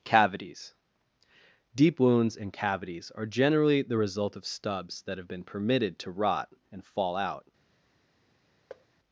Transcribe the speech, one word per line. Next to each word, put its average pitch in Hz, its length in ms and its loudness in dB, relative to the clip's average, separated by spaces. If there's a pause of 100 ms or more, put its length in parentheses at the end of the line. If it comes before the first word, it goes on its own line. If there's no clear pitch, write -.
Cavities: 101 680 2 (1000)
Deep 147 260 4
wounds 120 380 4
and 98 160 -10
cavities 92 580 -4
are 110 140 -8
generally 143 580 2
the 117 140 -2
result 104 400 -2
of 95 100 -16
stubs 92 560 -8
that 95 160 -8
have 90 100 -14
been 92 160 -10
permitted 107 560 -2
to - 120 -12
rot 90 380 -2 (220)
and 92 140 -16
fall 92 320 -4
out. 87 300 -6 (1600)